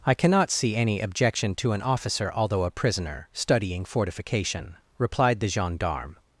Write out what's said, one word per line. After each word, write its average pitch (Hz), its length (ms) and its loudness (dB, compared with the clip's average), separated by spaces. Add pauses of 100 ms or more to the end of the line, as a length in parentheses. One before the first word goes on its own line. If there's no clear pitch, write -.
"I 135 100 4
cannot 180 360 4
see 110 260 0
any 113 240 2
objection 107 560 0
to 117 180 0
an 101 80 -2
officer, 123 520 -2
although 107 300 0
a 87 80 0
prisoner, 85 640 -2
studying 92 520 0
fortification," - 880 -4 (220)
replied 120 420 2
the 104 80 -2
gendarme. 85 720 -4 (240)